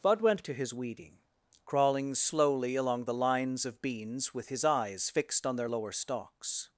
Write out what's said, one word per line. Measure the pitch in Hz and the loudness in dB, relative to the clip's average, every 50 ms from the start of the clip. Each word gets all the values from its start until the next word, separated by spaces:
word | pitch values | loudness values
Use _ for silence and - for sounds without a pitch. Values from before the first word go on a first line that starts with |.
Bud | - 190 220 214 | 6 4 4 6
went | 220 220 208 185 - | 4 4 4 2 -2
to | - 135 | -8 -4
his | 123 135 113 | -4 -4 -4
weeding, | 120 123 127 120 110 - - - - _ _ _ _ _ _ _ _ _ _ | -4 -6 -6 -6 -6 -10 -14 -20 -20 _ _ _ _ _ _ _ _ _ _
crawling | - - 143 139 139 139 135 135 139 135 | 0 4 4 4 6 4 2 -2 -2 -2
slowly | 123 - - - 156 151 143 139 131 123 123 127 | -2 -2 0 4 4 4 4 4 2 0 0 0
along | 135 131 127 120 120 120 | 0 2 2 0 0 -2
the | 120 120 | -4 0
lines | 123 127 127 131 127 131 131 131 123 - | 2 2 2 2 2 0 -2 -2 -4 -4
of | 127 117 _ | -6 -6 _
beans | - 135 123 110 107 110 120 135 131 - - | -6 -4 -4 -4 -8 -8 -6 -6 -6 -6 -6
with | 127 113 | -8 -6
his | - 131 117 151 | -6 -4 0 2
eyes | 156 147 131 110 101 98 92 - - | 2 4 2 0 -2 -4 -6 -6 -2
fixed | - 156 147 - - - - | 0 -2 -2 0 -4 -2 -2
on | 135 127 | -2 -2
their | 120 120 117 | -2 -2 -2
lower | 117 113 107 104 | -2 -2 -4 -4
stalks. | 98 - - - 127 113 85 - _ _ - - - - - - _ | -6 -8 -6 -4 -6 -6 -6 -12 _ _ -10 -8 -8 -8 -10 -10 _